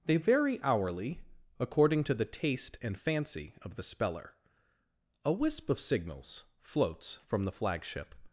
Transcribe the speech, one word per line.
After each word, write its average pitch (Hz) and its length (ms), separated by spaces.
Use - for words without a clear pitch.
They 160 120
vary 254 440
hourly, 104 600
according 151 460
to 139 80
the 113 120
taste - 560
and - 180
fancy 147 640
of 90 140
the - 80
speller. - 520
A 151 80
wisp 208 360
of 131 100
signals 82 680
floats - 560
from - 280
the 95 80
Flagship. - 640